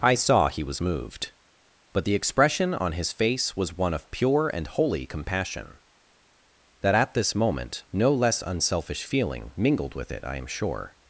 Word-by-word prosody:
I 125 +1 +7
saw 125 0 +5
he 80 - -5
was 70 0 -6
moved; 85 -5 -4 0.6
but - - -1
the 100 - 0
expression 150 - +3
on 90 - -1
his 85 0 -2
face 120 +1 +1
was 90 -3 -2
one 90 -2 0
of 80 0 -9
pure 145 +5 +2
and 80 -3 -5
holy 65 - 0
compassion. 95 +5 -5 1.1
That - - +3
at - - +3
this - - +2
moment 100 - -1
no 120 +9 +4
less 120 -4 +2
unselfish 85 -4 -1
feeling - - -2
mingled 70 - +1
with - - -8
it - - -8
I 65 +2 -7
am 65 -1 -9
sure. - - -5
95 Hz, 175 wpm, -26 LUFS, 80-125 Hz, 1.1 s, I